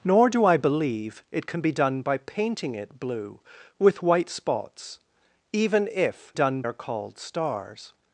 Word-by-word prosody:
Nor 215 +7 +7
do 235 -4 +4
I 175 -3 +8
believe 130 -8 -1
it 160 - -4
can 170 - -5
be 160 -1 +2
done 135 -3 +1
by 140 +1 0
painting 195 - -4
it 105 +6 -11
blue 115 -6 -7 0.4
with 200 -1 +5
white 175 0 +3
spots, - - -5 0.5
even 215 -1 +3
if 185 - -2
done 135 -3 +1
are 120 0 -3
called 110 -3 -8
stars. 150 - -6
150 Hz, 155 wpm, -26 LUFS, 125-185 Hz, 0.5 s, I